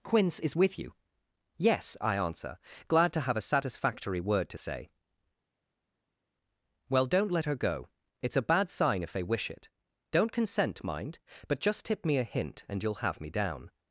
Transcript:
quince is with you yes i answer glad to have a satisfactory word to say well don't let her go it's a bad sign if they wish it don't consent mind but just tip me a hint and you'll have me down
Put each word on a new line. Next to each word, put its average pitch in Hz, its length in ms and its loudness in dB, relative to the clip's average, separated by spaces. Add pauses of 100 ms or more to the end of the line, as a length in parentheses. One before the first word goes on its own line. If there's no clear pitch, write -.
quince 196 360 4
is - 180 0
with 185 220 2
you - 160 -8 (640)
yes - 420 2
i 104 160 0
answer 85 420 -4 (300)
glad 165 240 4
to 151 100 0
have 120 140 0
a 107 60 0
satisfactory 123 800 -2
word 95 300 2
to - 80 -8
say 65 340 -6 (2000)
well 131 160 4
don't 185 260 2
let 170 140 0
her 147 100 0
go 80 340 -2 (340)
it's 127 140 0
a 127 60 4
bad 180 280 2
sign 113 320 2
if 82 100 -6
they 95 100 -2
wish 107 280 -2
it - 180 -16 (420)
don't 214 220 2
consent 202 500 0
mind 90 360 -6 (300)
but 139 120 -2
just - 240 0
tip - 200 -4
me 151 120 2
a 127 60 0
hint 107 440 -6
and 98 160 -4
you'll 107 120 -2
have - 260 -2
me - 80 -6
down 85 420 -4 (200)